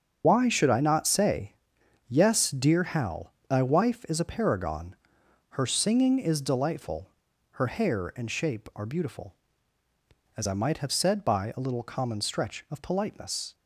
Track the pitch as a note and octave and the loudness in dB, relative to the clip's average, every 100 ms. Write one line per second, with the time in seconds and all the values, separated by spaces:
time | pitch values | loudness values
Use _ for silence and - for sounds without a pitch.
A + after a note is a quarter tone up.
0 | _ _ D3+ A3 B3 - C#3+ A2+ D3+ D#3 | _ _ 4 4 4 4 4 4 4 2
1 | - - G3+ - G2+ _ _ _ _ _ | 2 2 2 0 -6 _ _ _ _ _
2 | _ B2 G#3+ A3+ - C3+ C#3 E3 F3 E3 | _ 4 4 4 0 2 2 2 2 -2
3 | G#2+ D#2+ E2 _ _ C3 B2+ D#3 A#3+ A#3 | -2 -6 -12 _ _ 2 4 4 2 -2
4 | - D#3+ E3+ - G#3 G#2 E2 D#2 F2 - | -4 -4 -4 0 0 0 -2 -4 -8 -16
5 | _ _ _ _ _ - C3 - G3+ A#3+ | _ _ _ _ _ -4 -2 0 2 2
6 | C4 C4 E3 D3+ C#3 B2+ D3 D#3 - D#2 | 4 2 0 0 0 0 0 -4 -6 -8
7 | G2 _ _ _ _ - B2+ - G#3+ A2 | -10 _ _ _ _ -4 -2 0 0 0
8 | F2 - A#2 - D#3+ A2 - - G#2+ D#3+ | -4 -6 -6 -4 -4 -4 -10 -10 -6 -4
9 | D3 - - _ _ _ _ _ _ _ | -4 -8 -16 _ _ _ _ _ _ _
10 | _ _ _ - G#2 G2 B2 D#3+ C#3 - | _ _ _ -8 -4 0 -2 -2 -4 0
11 | F3+ G#3 B2 G2+ G#2 - C3 A#2+ - - | 0 2 2 0 0 -6 -4 -4 -6 -4
12 | B2 G#2+ - - A#2 - _ D#3 - F#3 | -4 -2 -4 -4 -4 -8 _ -14 -4 -4
13 | G#3 - - - - _ | -4 -8 -8 -8 -8 _